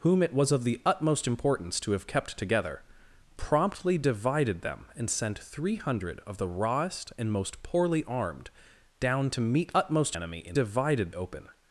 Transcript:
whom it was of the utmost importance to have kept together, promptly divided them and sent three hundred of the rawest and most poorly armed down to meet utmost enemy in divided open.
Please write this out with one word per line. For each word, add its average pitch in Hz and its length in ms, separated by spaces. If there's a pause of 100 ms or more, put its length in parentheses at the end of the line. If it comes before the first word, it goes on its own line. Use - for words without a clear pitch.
whom 180 220
it 160 100
was 139 180
of 135 120
the 120 200
utmost 156 440
importance 120 520
to - 120
have 98 160
kept - 300
together, 92 460 (540)
promptly 180 640
divided 127 640
them - 340
and 117 140
sent 107 280
three 185 380
hundred 104 460
of 101 160
the 98 100
rawest 117 720
and 110 140
most 98 320
poorly 170 420
armed 87 440 (500)
down 135 300
to 131 120
meet 123 340
utmost 156 440
enemy 85 280
in - 160
divided 123 640
open. 90 380 (180)